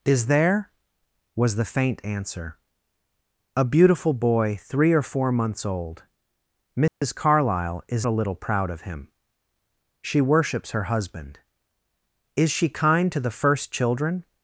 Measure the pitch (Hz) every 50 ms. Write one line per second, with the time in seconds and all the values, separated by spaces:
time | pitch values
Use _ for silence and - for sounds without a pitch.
0 | _ 139 139 123 117 117 143 147 160 175 196 214 202 _ _ _ _ _ _ _
1 | _ _ _ _ _ _ _ 110 120 120 104 107 110 - - 135 131 131 117 -
2 | - 104 104 101 98 - - 90 82 80 80 _ _ _ _ _ _ _ _ _
3 | _ _ _ _ _ _ _ _ _ _ _ 139 135 120 127 156 180 180 180 -
4 | - 165 139 117 120 120 117 113 110 107 104 95 - - - 135 151 165 165 151
5 | 131 - - 135 131 127 127 117 113 110 101 - - 101 95 90 85 82 85 -
6 | - _ _ _ _ _ _ _ _ _ _ _ _ _ _ 127 147 160 _ _
7 | 139 127 - - - 156 151 151 143 117 95 90 87 85 85 85 - - 120 117
8 | 107 123 113 110 107 98 90 - - - 107 98 95 87 85 80 - 95 82 73
9 | 71 - _ _ _ _ _ _ _ _ _ _ _ _ _ _ _ _ _ _
10 | - - - 147 135 131 151 160 151 - - 113 - - - 110 95 92 117 110
11 | 101 - - 85 73 71 71 - _ _ _ _ _ _ _ _ _ _ _ _
12 | _ _ _ _ _ _ _ 147 156 156 - - 175 147 - - 156 156 160 170
13 | 180 185 - 147 120 120 - - - 143 147 139 - - - - 127 117 123 123
14 | 147 160 175 180 170 _ _ _